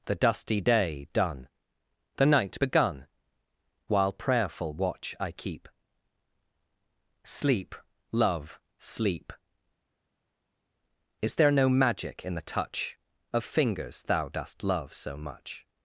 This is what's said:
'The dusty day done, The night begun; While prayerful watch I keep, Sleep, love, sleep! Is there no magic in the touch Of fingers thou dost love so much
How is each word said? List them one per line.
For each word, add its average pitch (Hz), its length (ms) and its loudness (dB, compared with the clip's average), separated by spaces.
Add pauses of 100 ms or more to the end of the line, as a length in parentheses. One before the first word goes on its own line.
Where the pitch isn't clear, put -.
'The 101 100 -2
dusty 113 460 0
day 85 520 2
done, 80 340 0 (680)
The 135 80 4
night 131 340 2
begun; 113 480 0 (800)
While 98 260 4
prayerful 95 600 -2
watch 90 460 -4
I 90 140 -4
keep, - 360 -8 (1600)
Sleep, - 500 0 (380)
love, 90 480 0 (180)
sleep! - 540 -2 (1900)
Is 110 140 0
there 147 160 6
no 139 180 4
magic 123 560 0
in 90 120 -4
the 82 60 -4
touch - 560 -4 (360)
Of 120 120 0
fingers 95 580 -2
thou 80 260 0
dost - 340 -8
love 87 300 -2
so 71 240 -4
much - 480 -10 (200)